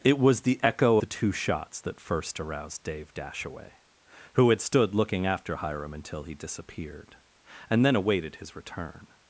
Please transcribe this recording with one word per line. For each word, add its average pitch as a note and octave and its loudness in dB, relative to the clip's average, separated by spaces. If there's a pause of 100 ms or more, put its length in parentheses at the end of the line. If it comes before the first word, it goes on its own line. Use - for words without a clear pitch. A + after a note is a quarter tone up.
It C#3 6
was C3 6
the - 0
echo A#2 4
the G2+ 2
two - 0
shots - -4
that - -10
first - -6
aroused D2 -10
Dave D#2 -10
Dashaway, - -12 (640)
who B2 6
had A2 4
stood G#2+ 2
looking G2 0
after F2+ -4
Hiram D2 -6
until D2+ -10
he D#2+ -10
disappeared, - -14 (520)
and A#2 6
then C#3 4
awaited F#2+ 2
his - -16
return. - -12 (240)